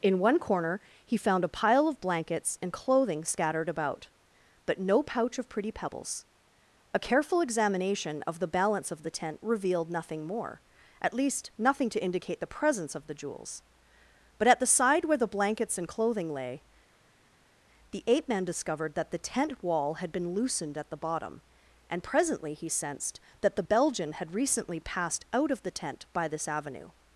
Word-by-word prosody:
In 190 -2 +5
one 225 - +6
corner 185 - 0 0.2
he 235 - +1
found 190 -4 +2
a 180 - -1
pile 245 +7 +6
of 310 -5 -2
blankets 170 -2 -1
and 180 0 -5
clothing 260 -12 +2
scattered 160 0 0
about; 155 -4 -3 0.6
but - - -1
no 195 +8 +4
pouch 245 -1 -1
of 255 - -5
pretty 215 0 -4
pebbles. - - -7 0.7
A - - +2
careful 300 +8 +3
examination 200 - +1
of 165 0 -5
the 185 - -2
balance 195 +3 +2
of 165 -2 -9
the 160 - -6
tent 155 -1 -6
revealed 185 -7 0
nothing 160 -2 -5
more, 215 +8 -6 0.4
at - - +2
least 265 +1 0
nothing 270 +3 +3
to - - -2
indicate 185 - -3
the - - -5
presence 230 - 0
of 155 -2 -9
the 155 - -9
jewels; 145 -1 -10 0.8
but 215 - +4
at 250 - +10
the 255 - +2
side 275 +7 +7
where 305 -4 +3
the 235 - +4
blankets 205 +3 0
and 175 -2 -5
clothing 220 -7 -1
lay, 130 0 -7 1.3
the - - -8
ape 260 +4 +4
man 195 -6 0
discovered 160 -3 -3
that 165 - -3
the 170 - -4
tent 265 - -2
wall 160 -3 0
had 175 -1 -7
been 175 -1 -3
loosened 195 - -1
at 150 - -8
the 155 - -9
bottom, 160 0 -5 0.5
and 170 +1 -4
presently 275 - +1
he 165 +2 -9
sensed 145 -2 -2 0.2
that 200 - +2
the 205 - +1
Belgian 210 - +2
had 180 +1 -8
recently 225 -8 +1
passed 170 0 -2
out 275 +5 +2
of 270 - -3
the 185 - -5
tent 145 -6 -8
by 170 -2 0
this 155 0 -4
avenue. 150 -4 -6
185 Hz, 180 wpm, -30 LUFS, 160-235 Hz, 1.3 s, at